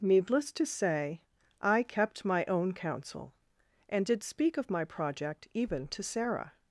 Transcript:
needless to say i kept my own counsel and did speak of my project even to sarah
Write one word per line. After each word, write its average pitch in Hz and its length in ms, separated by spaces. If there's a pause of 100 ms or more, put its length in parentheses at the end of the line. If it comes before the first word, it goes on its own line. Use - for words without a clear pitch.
needless 190 500
to 320 120
say 156 560 (400)
i 214 220
kept - 420
my 180 200
own 180 280
counsel 139 640 (520)
and 202 160
did 220 200
speak 320 340
of 262 140
my 170 120
project 151 720
even 202 360
to - 120
sarah 226 520 (160)